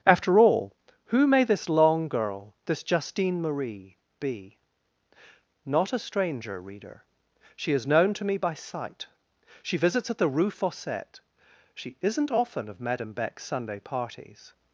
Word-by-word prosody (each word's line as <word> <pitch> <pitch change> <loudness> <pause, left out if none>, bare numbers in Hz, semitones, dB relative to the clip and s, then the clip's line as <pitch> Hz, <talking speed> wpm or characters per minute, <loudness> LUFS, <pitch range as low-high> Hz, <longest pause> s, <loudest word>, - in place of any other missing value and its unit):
After 185 +1 +7
all, 230 - +6 0.3
who 265 +5 +4
may 270 -2 +6
this 215 -6 0
long 160 0 +5
girl, 105 -5 -4
this 165 - -2
Justine 180 +2 -1
Marie, 115 - -5 0.2
be? 110 -9 -7 1.1
Not 155 - +1
a 250 - 0
stranger, 130 - -4
reader; 100 +2 -16 0.5
she - - -2
is 135 -2 0
known 165 +8 +5
to 210 - -7
me 200 0 0
by 175 -4 -2
sight; - - -10 0.5
she - - -2
visits 200 - +1
at 230 - -4
the - - +3
Rue 165 +8 +1
Fossette: 190 -2 -6 0.5
she 125 +1 -11
isn't 255 +9 0
often 235 - -1
of 100 -4 -14
Madame 120 -2 -4
Beck's 115 +1 -6
Sunday 115 -8 -6
parties. 120 0 -9
155 Hz, 145 wpm, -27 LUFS, 115-195 Hz, 1.1 s, After